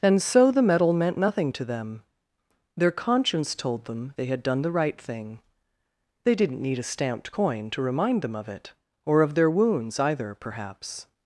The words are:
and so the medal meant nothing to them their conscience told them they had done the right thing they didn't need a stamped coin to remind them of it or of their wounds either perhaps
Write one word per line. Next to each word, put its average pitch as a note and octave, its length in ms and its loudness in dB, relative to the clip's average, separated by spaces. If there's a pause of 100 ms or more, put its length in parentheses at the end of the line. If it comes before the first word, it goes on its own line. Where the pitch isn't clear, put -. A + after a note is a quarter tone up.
and G3 200 4
so B3+ 300 6
the C4 120 2
medal F3 300 4
meant E3+ 260 0
nothing F#3 360 0
to B2+ 120 -8
them A2 380 -8 (720)
their E3+ 140 4
conscience A#3 640 0
told A#2 320 -6
them A#2+ 300 -8
they B2+ 120 -4
had B2+ 140 -2
done C3 200 0
the E3+ 100 -2
right E3 280 -2
thing A2 420 -12 (840)
they A#3+ 120 4
didn't F3 260 0
need C3 180 -2
a A#2+ 40 -6
stamped - 500 -4
coin A2+ 400 -2
to - 100 -6
remind E3 400 0
them A2+ 140 -6
of G#2 140 -10
it - 240 -14 (320)
or D3+ 180 4
of D3 120 0
their E3 140 4
wounds E3 500 0
either C3 360 -2
perhaps - 720 -12 (180)